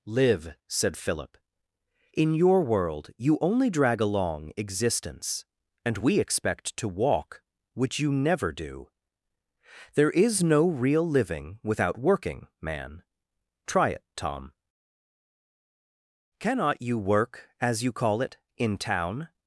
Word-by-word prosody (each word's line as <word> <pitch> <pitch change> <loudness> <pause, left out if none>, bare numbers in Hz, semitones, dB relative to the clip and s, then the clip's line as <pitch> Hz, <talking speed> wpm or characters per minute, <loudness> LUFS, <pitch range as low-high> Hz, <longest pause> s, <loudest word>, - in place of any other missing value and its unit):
"Live," 105 - +2
said - - 0
Philip. - - -6 0.8
"In 155 0 +3
your 180 +3 +6
world 90 - -1
you 150 +6 +3
only 235 - +3
drag 130 - +2
along 90 -8 -1
existence. 105 +3 -2 0.4
And - - -1
we - - +3
expect - - -1
to - - -3
walk, - - -1 0.3
which 130 +3 -1
you 150 -1 +1
never 150 +7 +1
do. 70 -5 -12 1.0
There 150 +1 +5
is 200 0 +4
no 155 +1 +6
real 155 +2 +2
living 95 - -1
without 110 0 0
working, 185 +9 0
man. 75 +1 -9 0.6
Try - - +3
it, - - -7
Tom." 70 -2 -7 1.9
"Cannot 215 - 0
you 120 -1 -2
work, 105 +3 0
as 120 -2 +1
you 125 - 0
call 110 -1 0
it, 130 - -5 0.2
in 110 -5 -1
town?" 105 - -3
120 Hz, 125 wpm, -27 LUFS, 95-155 Hz, 1.9 s, your